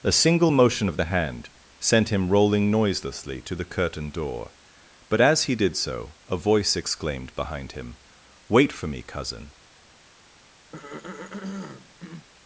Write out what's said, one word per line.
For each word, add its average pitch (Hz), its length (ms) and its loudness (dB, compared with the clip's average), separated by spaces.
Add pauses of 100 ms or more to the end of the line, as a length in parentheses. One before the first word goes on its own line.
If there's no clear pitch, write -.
A 104 80 2
single 165 380 4
motion 123 400 4
of 82 120 -2
the 85 100 -2
hand 78 420 -4 (300)
sent 110 320 2
him 95 180 0
rolling 104 420 4
noiselessly 87 720 -2
to - 120 -8
the 85 100 -6
curtained 80 480 -4
door, 65 380 -6 (580)
but 110 140 4
as 151 220 6
he 123 100 0
did 98 200 2
so, 60 380 -6 (160)
a 95 80 -2
voice 101 400 2
exclaimed 69 580 -6
behind 69 380 -8
him, 62 240 -12 (500)
"Wait 131 240 6
for - 160 -10
me, 67 140 -8
cousin." 65 540 -12 (3000)